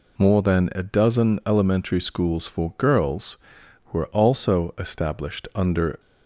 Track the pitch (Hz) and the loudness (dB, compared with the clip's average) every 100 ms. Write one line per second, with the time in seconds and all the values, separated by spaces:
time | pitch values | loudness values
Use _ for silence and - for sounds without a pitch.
0 | _ - 98 104 98 92 90 - 92 104 | _ 0 4 4 4 2 0 -4 -2 2
1 | 113 117 113 104 - 107 98 95 - 90 | 2 2 0 0 0 2 2 0 0 -4
2 | - - 87 82 - - 82 - 156 127 | -2 -2 -2 -2 -6 -6 -6 -2 0 2
3 | 71 82 - - _ - - _ _ 85 | 0 -4 -10 -16 _ -20 -20 _ _ -6
4 | - 107 110 131 - 92 85 - 87 - | -2 2 2 2 0 0 -2 -8 -10 -4
5 | 78 76 73 - - - 92 85 82 - | -6 -4 -8 -10 -10 -2 0 0 -2 -4
6 | _ _ | _ _